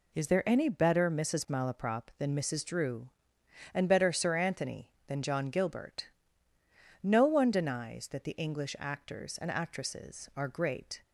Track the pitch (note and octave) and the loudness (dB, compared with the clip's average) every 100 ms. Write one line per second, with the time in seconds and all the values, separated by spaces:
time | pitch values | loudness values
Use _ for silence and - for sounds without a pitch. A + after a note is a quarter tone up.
0 | _ - D3+ F#3 - B3 D#4 F3 E3 E3+ | _ -6 2 2 4 4 2 2 4 4
1 | F3 D#3 D#3 D#3+ - C3+ B2+ B2 B2 A2+ | 2 0 0 -2 -2 -2 -2 -2 -4 -4
2 | - _ C#3+ C#3+ - D3+ - F3 C#3+ A#2 | -8 _ -2 -2 -2 -4 -4 -2 -2 -4
3 | B2 _ _ _ _ - - F#3 F#3 F#3 | -10 _ _ _ _ -20 -6 0 4 6
4 | F#3 E3 F3 E3 F#3 F#3 C3 - - _ | 4 2 0 2 0 -2 -6 -6 -14 _
5 | - C#3 C#3 C#3 C#3 F3 F#3 - - - | -6 -4 -2 -2 0 0 0 -2 -12 -14
6 | - _ _ _ _ _ _ _ - - | -16 _ _ _ _ _ _ _ -20 -8
7 | F#3+ A3 C#4+ D#4 B3+ G3 D#3 B2 A2+ A#2 | 4 6 6 6 4 4 0 -2 -6 -10
8 | - C#3 - - D#3 D3 C#3 - C#3+ C#3+ | -8 -8 -6 -4 -4 -4 -6 -6 -8 -8
9 | - - - - E3+ - E3+ - - - | -10 -12 -10 -8 -4 -4 -4 -6 -8 -8
10 | - - - - C#3 - D#3+ B2+ - - | -14 -16 -14 -8 -6 -2 -2 -2 -10 -16
11 | _ | _